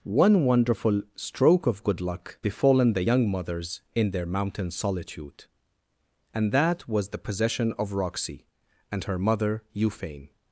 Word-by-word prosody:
One 165 - +5
wonderful 115 -4 +2
stroke 170 +5 +3
of 110 -3 0
good 100 -4 -1
luck 90 +1 -7
befallen 125 +3 +4
the 95 -3 -1
young 120 +2 +3
mothers 85 -2 -5
in 110 -4 +1
their 90 -2 -3
mountain 95 0 -3
solitude, 85 -5 -6 0.9
and 110 -2 0
that 165 +4 +2
was 105 -3 -1
the - - -7
possession 115 +2 -1
of 100 -1 -3
Roxy 95 -3 -4 0.4
and 100 -4 -4
her 95 0 -3
mother 110 +2 0
Euphane. 80 -10 -4
105 Hz, 145 wpm, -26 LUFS, 95-115 Hz, 0.9 s, One